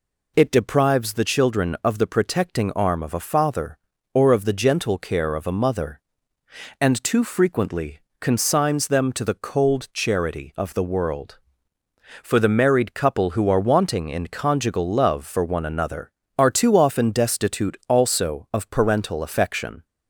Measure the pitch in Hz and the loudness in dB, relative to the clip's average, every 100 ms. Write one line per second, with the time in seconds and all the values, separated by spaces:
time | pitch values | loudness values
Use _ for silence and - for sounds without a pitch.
0 | _ _ _ - 151 127 104 143 139 135 | _ _ _ 2 4 2 2 2 4 2
1 | 110 104 110 - 127 113 87 80 117 107 | 0 -2 -2 2 2 2 -2 0 -2 0
2 | 110 113 104 175 180 - 101 - 98 85 | 0 0 0 -2 -2 -2 -2 0 0 0
3 | 78 85 - 151 156 107 76 - _ _ | -4 -8 -2 0 2 -2 -8 -12 _ _
4 | _ 131 135 117 104 98 123 160 120 95 | _ 2 4 4 2 0 2 2 -2 -4
5 | - 90 78 78 87 95 127 107 76 73 | -2 -2 0 -2 -4 -2 -2 -2 -6 -10
6 | _ _ _ _ _ - - - 135 127 | _ _ _ _ _ -20 -20 -2 0 0
7 | - 233 233 - 180 123 92 85 78 76 | 0 0 0 0 0 2 -2 -4 -8 -12
8 | _ _ - 117 - 156 147 147 - 139 | _ _ -2 0 0 0 0 -2 0 0
9 | 131 - 110 - - 139 139 135 - - | 0 -2 -4 -4 -4 0 2 0 -6 -6
10 | - 98 82 76 69 - 98 - 90 92 | -2 0 -2 -6 -12 -8 -6 -4 -2 -2
11 | 85 73 67 - _ _ _ _ _ _ | -2 -6 -12 -20 _ _ _ _ _ _
12 | _ - - 123 110 107 135 131 110 - | _ -20 0 2 4 4 4 2 0 0
13 | 139 - 92 85 101 95 104 151 190 101 | 0 0 -2 0 2 2 2 2 2 -4
14 | 78 78 87 - 147 147 120 92 87 113 | -6 -8 -8 -4 -2 0 -2 -2 -2 2
15 | 123 73 71 - 85 87 78 80 78 76 | 0 0 -4 -4 -2 -4 -4 -4 -4 -6
16 | - _ _ - 131 - 240 202 143 - | -14 _ _ 0 0 2 4 6 4 2
17 | 117 107 117 - 104 - 98 - - 123 | 0 0 -2 0 -4 -2 -4 -6 0 2
18 | 127 - 85 73 - 110 - - 110 107 | 2 0 -2 -4 -6 -6 -4 0 2 2
19 | 98 80 80 - 98 - 60 57 _ _ | -2 -6 -6 -2 -2 -2 -10 -14 _ _